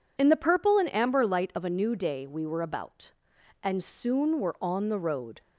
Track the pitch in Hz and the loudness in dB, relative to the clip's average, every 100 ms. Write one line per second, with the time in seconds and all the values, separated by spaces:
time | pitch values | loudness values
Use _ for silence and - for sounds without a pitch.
0 | _ - 285 311 302 359 415 415 370 214 | _ 2 4 4 4 2 4 4 2 0
1 | 240 269 226 180 180 180 175 180 214 220 | 2 2 2 0 0 -4 -4 -2 -2 0
2 | 170 139 135 151 156 165 165 147 80 _ | -2 -4 -6 -6 -4 -4 -4 -6 -8 _
3 | - _ _ _ _ _ 196 190 - - | -20 _ _ _ _ _ -4 -2 -2 -2
4 | 240 262 302 320 185 - 185 185 214 208 | 0 0 0 0 -2 -2 -4 -2 -2 -2
5 | 165 139 117 - _ | -2 -4 -6 -14 _